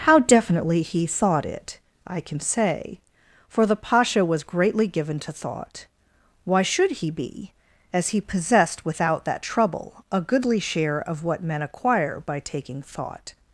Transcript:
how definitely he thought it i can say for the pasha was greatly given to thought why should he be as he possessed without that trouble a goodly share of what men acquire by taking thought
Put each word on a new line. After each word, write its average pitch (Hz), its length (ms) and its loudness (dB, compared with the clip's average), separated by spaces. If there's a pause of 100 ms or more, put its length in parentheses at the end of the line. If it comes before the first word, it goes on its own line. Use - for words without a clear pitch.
how 311 120 8
definitely 170 640 4
he 170 240 -2
thought 165 400 0
it - 340 -12 (280)
i 180 140 -6
can 151 180 -8
say - 600 -2 (480)
for 220 160 4
the 208 100 2
pasha 233 480 2
was 165 200 0
greatly 208 440 2
given 156 320 -4
to 156 140 -10
thought - 540 -10 (580)
why 185 160 4
should 359 300 2
he 165 180 -4
be 156 420 -8 (400)
as 180 180 0
he 208 120 0
possessed 185 640 0
without 160 400 -2
that - 160 -4
trouble - 680 -2
a 190 120 0
goodly 240 360 0
share 151 440 -2
of 165 240 -8
what 170 180 -2
men 156 180 -2
acquire 180 600 0
by 143 180 -6
taking 139 420 -10
thought - 520 -12 (200)